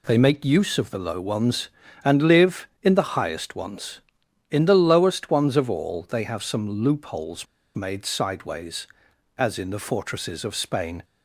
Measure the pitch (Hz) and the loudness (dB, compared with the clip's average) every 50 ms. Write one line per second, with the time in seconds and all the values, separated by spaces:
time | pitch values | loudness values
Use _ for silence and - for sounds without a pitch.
0 | _ - 120 117 127 139 151 147 - 139 139 190 202 - - - 110 - - 98 | _ 2 4 6 6 4 4 2 0 2 2 4 2 2 -2 -4 -4 -4 -6 -8
1 | 92 85 82 90 90 98 104 107 117 120 120 - - - _ _ _ - - - | -8 -6 -6 -6 -6 -4 -2 0 0 0 0 -2 -6 -12 _ _ _ -20 -20 -4
2 | - 139 143 143 151 165 165 170 180 185 175 - - _ _ _ - 196 190 190 | 0 2 2 4 6 6 8 8 6 6 2 -6 -16 _ _ _ 2 4 4 4
3 | 160 - - 135 104 85 82 80 - - - 95 90 95 101 90 - - - - | 2 0 -2 -2 -2 -2 -4 -8 -10 -10 -10 -10 -10 -10 -10 -12 -14 -14 -14 -18
4 | _ _ _ _ _ _ _ _ _ _ - 147 160 180 202 190 175 165 165 175 | _ _ _ _ _ _ _ _ _ _ 0 2 4 6 6 6 6 6 6 6
5 | 180 190 180 - - - 160 143 147 143 120 147 131 123 95 78 80 82 87 85 | 6 4 0 -2 -2 0 0 2 2 2 2 2 0 0 -4 -4 -4 -6 -6 -8
6 | 82 _ - 117 107 98 117 104 - - - 113 107 104 101 104 110 139 151 147 | -8 _ -6 -6 -4 -4 -8 -8 -6 -6 -4 -4 -4 -4 -4 -2 0 0 0 -2
7 | - - - 80 78 82 85 - - _ _ _ _ _ _ 107 98 95 98 98 | -4 -10 -8 -8 -8 -8 -10 -12 -16 _ _ _ _ _ _ -8 -6 -6 -8 -8
8 | - - - - 113 98 98 90 - - 73 80 87 85 80 - - _ _ _ | -6 -8 -4 -2 -2 -4 -4 -8 -8 -10 -10 -8 -10 -12 -12 -14 -14 _ _ _
9 | _ _ _ _ _ _ _ - 131 110 90 - 95 92 101 104 - - 131 104 | _ _ _ _ _ _ _ -2 -2 -2 -2 -6 -6 -6 -6 -8 -6 -4 -6 -6
10 | - - - 98 - - 85 76 - 104 - - - _ - 101 87 82 85 85 | -4 -6 -8 -8 -8 -10 -10 -8 -8 -8 -6 -6 -6 _ -4 -4 -4 -6 -8 -12
11 | - _ _ _ | -14 _ _ _